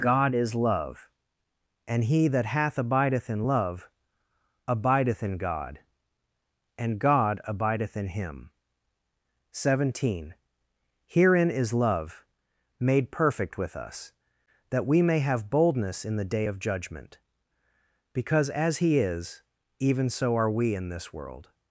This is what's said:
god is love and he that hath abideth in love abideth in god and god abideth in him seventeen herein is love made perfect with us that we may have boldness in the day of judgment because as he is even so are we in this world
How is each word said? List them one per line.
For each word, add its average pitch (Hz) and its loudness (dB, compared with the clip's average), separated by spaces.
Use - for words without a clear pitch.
god 131 4
is 120 0
love 92 -2
and 117 0
he 160 2
that 127 0
hath 147 -2
abideth 131 0
in 110 -2
love 98 -2
abideth 127 0
in 98 -4
god 80 -6
and 117 -2
god 113 2
abideth 107 -2
in 98 -4
him 82 -8
seventeen 127 -2
herein 175 4
is 117 0
love 98 0
made 131 2
perfect 135 -2
with 92 -6
us - -12
that 123 -2
we 160 4
may 165 2
have 127 -2
boldness 135 0
in 110 -2
the 104 0
day 107 -2
of 98 -4
judgment 90 -8
because 143 0
as 156 0
he 160 2
is 87 -2
even 131 2
so 120 0
are 110 2
we 113 0
in 92 -4
this 87 -10
world 67 -14